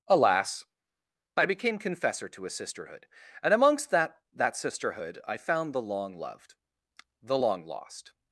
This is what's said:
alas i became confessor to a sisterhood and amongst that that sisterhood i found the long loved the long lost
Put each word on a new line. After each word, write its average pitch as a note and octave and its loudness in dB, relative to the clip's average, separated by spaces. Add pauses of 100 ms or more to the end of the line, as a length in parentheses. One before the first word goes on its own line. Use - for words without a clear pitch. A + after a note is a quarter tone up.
alas G#2 4 (720)
i E3 4
became G3+ -2
confessor D3+ -4
to F#2 -12
a F2+ -6
sisterhood - -12 (340)
and E3+ 4
amongst C#4+ 4
that D#3+ 2 (160)
that B2 0
sisterhood F2+ -6
i G#2+ -4
found D#3+ -2
the B2+ -2
long G2 -4
loved C#2 -12 (680)
the C3+ -2
long G2+ 0
lost - -14 (180)